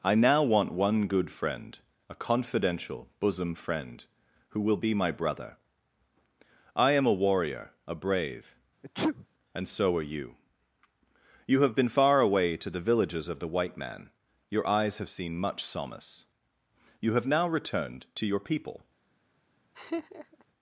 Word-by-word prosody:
I - - +4
now 125 +7 +7
want 110 -8 +3
one 100 +3 +2
good 95 -2 0
friend, - - -6 0.3
a - - -12
confidential 120 -7 -2
bosom 90 -4 0
friend, 75 -7 -6 0.5
who 105 - -4
will 105 0 +2
be 110 +1 0
my 95 -5 +1
brother. - - -5 1.2
I 135 - +5
am 140 -2 +4
a - - +6
warrior, 95 -2 0
a 85 - -6
brave, 95 -7 -3 1.0
and - - -4
so 90 - +2
are 80 - 0
you. 75 -1 -8 1.1
You 135 +1 +5
have 135 -6 +4
been 130 0 +3
far 135 +3 +6
away 90 -7 +4
to - - -6
the 90 - -5
villages 90 -6 +1
of 85 - -6
the 85 - -6
white 90 +2 -2
man; - - -10 0.4
your - - 0
eyes 105 -1 +2
have - - -5
seen 85 -2 -2
much; 100 +3 -2
solace - - -5 0.8
you 115 - +1
have 120 +1 +2
now 155 +5 +3
returned 65 - -3
to 110 - -1
your 100 0 0
people. 155 -2 -5
100 Hz, 145 wpm, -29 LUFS, 85-120 Hz, 1.2 s, now